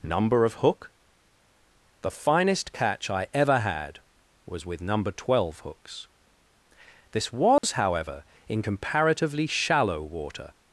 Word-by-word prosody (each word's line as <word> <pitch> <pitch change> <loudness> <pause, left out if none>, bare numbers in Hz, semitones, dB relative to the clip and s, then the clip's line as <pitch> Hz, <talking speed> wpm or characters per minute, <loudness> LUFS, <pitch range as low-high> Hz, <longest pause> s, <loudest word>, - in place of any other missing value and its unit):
Number 110 +8 +3
of 115 0 -1
hook? - - +1 1.1
The - - -3
finest 180 +5 +1
catch - - -2
I 95 -1 -2
ever 140 -2 +4
had 80 -10 -5 0.5
was 85 -1 -10
with 85 0 -9
number 105 +2 -2
twelve 100 -6 -1
hooks. - - -14 1.0
This 110 - -2
was, 235 - +4
however, 80 -4 -2 0.3
in 110 0 -2
comparatively 155 +8 0
shallow 75 - +1
water. 75 0 -11
110 Hz, 115 wpm, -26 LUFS, -, 1.1 s, ever